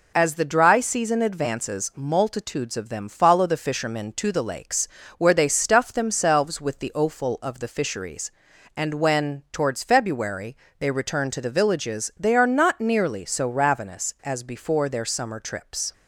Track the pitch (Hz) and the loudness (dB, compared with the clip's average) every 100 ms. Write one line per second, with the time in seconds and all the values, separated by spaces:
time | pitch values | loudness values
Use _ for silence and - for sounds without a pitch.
0 | _ 170 165 156 151 160 165 214 247 247 | _ 2 2 0 0 6 6 6 2 -4
1 | 226 226 220 180 131 113 - 98 - - | -2 0 0 -2 -4 -2 -6 -6 -8 -8
2 | 139 165 214 214 - 156 120 120 110 110 | -2 0 0 -2 -6 -6 -4 -6 -8 -8
3 | 101 - 170 180 180 160 - 131 120 113 | -10 4 6 6 4 0 -2 -4 -4 -6
4 | 107 - 208 180 110 80 - - - - | -6 -4 -2 -2 -4 -8 -6 -6 -6 -10
5 | - - 170 170 147 - - 220 247 - | -20 2 4 6 4 0 4 4 4 -4
6 | 226 - 170 151 143 - 143 - 135 151 | -2 0 2 2 2 -4 -6 -6 -6 -2
7 | 156 - 135 117 131 120 120 - 143 104 | -2 -2 -6 -4 -8 -8 -8 -4 -4 -6
8 | 90 73 - _ _ _ - - 156 147 | -10 -10 -14 _ _ _ -16 -6 -6 0
9 | 160 151 147 143 _ - 143 123 - 254 | 2 2 0 -6 _ -2 -2 -2 2 4
10 | 208 127 104 95 110 - _ _ 143 135 | 4 -4 -4 -6 -10 -14 _ _ -2 -2
11 | 127 151 135 135 123 139 214 165 120 107 | -2 -2 -2 -4 -2 0 2 0 -4 -6
12 | - - 208 240 247 254 349 - 226 226 | -8 -4 2 4 4 4 2 2 0 2
13 | 175 104 90 - 127 123 143 135 101 87 | 0 -4 -8 -4 -2 2 2 2 -4 -8
14 | - _ 143 127 123 120 - 156 143 123 | -10 _ -8 -8 -8 -10 -2 0 0 -2
15 | 113 - 117 110 - 104 _ - - _ | -4 -4 -6 -8 -8 -10 _ -8 -8 _